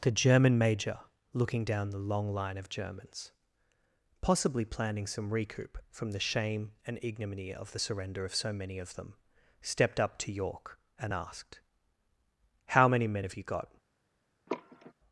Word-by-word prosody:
The 135 - +4
German 130 +2 +8
major 110 -2 +3 0.3
looking 120 -1 0
down 105 -2 -1
the 100 - -6
long 105 0 -2
line 95 -1 -3
of 95 0 -11
Germans, - - -8 0.9
possibly 145 -10 +3
planning 105 -1 -3
some 105 0 -5
recoup 110 -2 -4
from 115 - -6
the 100 -1 -5
shame 110 -2 0 0.2
and 120 -1 -5
ignominy 100 -5 -6
of 95 0 -12
the 115 - -8
surrender 95 -4 -3
of 95 - -6
so 110 -1 0
many 95 -1 -7
of 90 -1 -9
them, - - -12 0.5
stepped - - +2
up - - +1
to - - -3
York 100 -1 -7 0.2
and - - -4
asked: - - -8 1.0
"How 130 -1 +9
many 120 -3 +4
men 100 -2 -2
have 95 +1 -7
you 100 - -9
got?" - - -5
105 Hz, 155 wpm, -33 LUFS, 100-115 Hz, 1.0 s, How